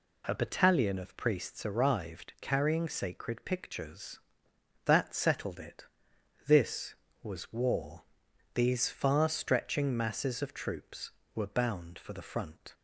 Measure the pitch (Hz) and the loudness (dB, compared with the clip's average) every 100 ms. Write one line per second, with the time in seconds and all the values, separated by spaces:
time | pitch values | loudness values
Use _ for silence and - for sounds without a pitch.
0 | _ _ - 107 - - 185 175 101 95 | _ _ -4 -2 -2 4 4 6 2 0
1 | 92 - 120 95 - - 110 101 139 110 | -6 -2 -2 -2 -6 -6 -4 2 4 2
2 | 82 80 - - - 139 147 160 165 - | -2 -10 -16 -14 -2 0 2 0 -2 -2
3 | 92 90 - 120 - 180 - - 78 85 | -4 -4 -6 -6 -2 -4 -4 -8 -8 -10
4 | - - _ _ _ _ _ _ - 165 | -14 -16 _ _ _ _ _ _ 4 4
5 | - - 170 147 101 87 - - - _ | 4 0 0 0 -4 -8 -12 -14 -20 _
6 | _ _ _ _ - 147 113 - - - | _ _ _ _ 6 6 6 -4 -10 -16
7 | _ _ 113 92 - 117 127 98 73 85 | _ _ -8 -8 -6 0 2 2 -2 -12
8 | _ _ _ _ _ 117 123 123 - - | _ _ _ _ _ 2 2 2 -2 0
9 | 139 143 156 - - 127 - - 143 120 | 2 4 2 0 0 0 2 -2 0 0
10 | 113 - 135 120 135 - - 80 _ - | 0 -2 -4 -2 -6 -4 -4 -4 _ -14
11 | - _ _ - 101 - 123 95 85 82 | -14 _ _ -6 -2 0 0 -2 -8 -12
12 | - 95 - 120 85 80 - - | -10 -10 -6 -6 -6 -12 -20 -20